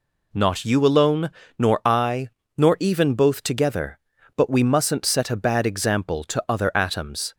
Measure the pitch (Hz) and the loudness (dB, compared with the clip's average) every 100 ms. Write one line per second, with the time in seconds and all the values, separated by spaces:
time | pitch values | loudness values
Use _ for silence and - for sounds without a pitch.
0 | _ _ _ 104 98 92 113 131 139 143 | _ _ _ 0 0 0 -2 2 4 4
1 | 147 151 165 - - - 117 110 117 117 | 4 0 -4 -10 -20 -2 0 2 2 0
2 | 120 123 131 _ _ - 151 180 190 170 | 0 -4 -8 _ _ 2 2 2 0 0
3 | 156 120 143 139 - 123 143 104 71 - | 0 2 2 2 -6 -2 -2 -2 -6 -10
4 | _ _ _ - - 131 123 143 - 147 | _ _ _ -2 0 2 2 2 0 -4
5 | - 139 123 113 120 117 117 98 113 104 | -2 -2 -2 -4 -2 0 -2 -2 -2 -2
6 | 92 78 76 - - 110 98 101 92 - | -2 -6 -4 -6 -4 -2 0 0 -2 -4
7 | 73 71 - | -8 -8 -10